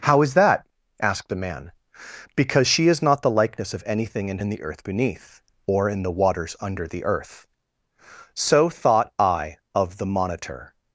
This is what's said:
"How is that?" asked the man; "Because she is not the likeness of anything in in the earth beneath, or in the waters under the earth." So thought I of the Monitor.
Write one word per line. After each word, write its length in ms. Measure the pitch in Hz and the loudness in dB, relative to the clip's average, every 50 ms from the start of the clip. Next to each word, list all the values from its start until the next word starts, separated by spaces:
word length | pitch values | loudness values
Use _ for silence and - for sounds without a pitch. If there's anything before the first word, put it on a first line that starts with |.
| - | 2
"How 180 | 143 147 143 151 | 4 4 4 4
is 100 | 139 135 | 4 4
that?" 320 | 180 202 190 113 - - _ _ _ _ _ _ _ | 4 4 4 4 0 -2 _ _ _ _ _ _ _
asked 300 | - 104 98 - - - | -2 -2 -2 -4 -6 -8
the 60 | 104 | -6
man; 380 | 92 95 92 82 67 71 87 - _ _ _ _ - - - - - - _ _ | -6 -6 -6 -8 -10 -12 -16 -20 _ _ _ _ -20 -20 -20 -20 -20 -20 _ _
"Because 300 | - 135 - - 143 127 | -2 -2 2 4 4 4
she 220 | - - - 165 | 4 2 2 4
is 160 | 170 170 147 160 | 4 2 4 4
not 180 | 147 143 139 | 2 2 4
the 80 | - 127 | 2 2
likeness 460 | 110 107 107 113 - - 101 - - | 4 4 2 2 0 -8 -10 -8 -8
of 80 | 90 - | -10 -6
anything 440 | 104 107 107 113 104 _ 113 98 98 | -4 -2 -2 -4 -4 _ -4 -4 -4
in 100 | 95 | -4
in 120 | 98 101 104 | -4 -4 -4
the 120 | 107 - | -6 -6
earth 220 | - 78 76 - _ | -8 -10 -12 -10 _
beneath, 580 | 101 95 107 131 120 85 - - - - _ _ _ _ _ _ | -6 -2 -2 -2 -2 -2 -8 -18 -20 -20 _ _ _ _ _ _
or 240 | - 98 98 98 104 | 0 0 2 0 0
in 140 | 104 98 92 | -2 -2 -4
the 80 | 92 | -4
waters 440 | 85 90 98 95 90 87 82 - - - | 0 2 2 2 2 -2 -6 -10 -10 -10
under 240 | 104 98 98 95 85 | -8 -8 -6 -8 -8
the 180 | - - 90 - | -8 -8 -6 -2
earth." 440 | - 98 76 - - - - _ _ _ _ _ _ _ _ _ _ _ _ _ - - - - _ _ | -2 -4 -4 -6 -12 -20 -20 _ _ _ _ _ _ _ _ _ _ _ _ _ -20 -20 -20 -20 _ _
So 340 | - - - 156 147 160 170 | -8 0 2 4 4 4 2
thought 420 | - - - 127 113 110 117 - _ | -2 0 2 4 4 4 2 0 _
I 400 | - 104 92 87 82 76 78 - _ _ _ _ | 0 2 2 2 0 -4 -10 -12 _ _ _ _
of 240 | 98 95 87 92 | -2 -2 -2 -4
the 80 | - 107 | -8 -6
Monitor. 720 | 95 98 95 92 92 87 - - - 69 62 62 - _ _ _ _ | -4 -2 -2 -2 -2 -4 -8 -10 -14 -14 -14 -16 -20 _ _ _ _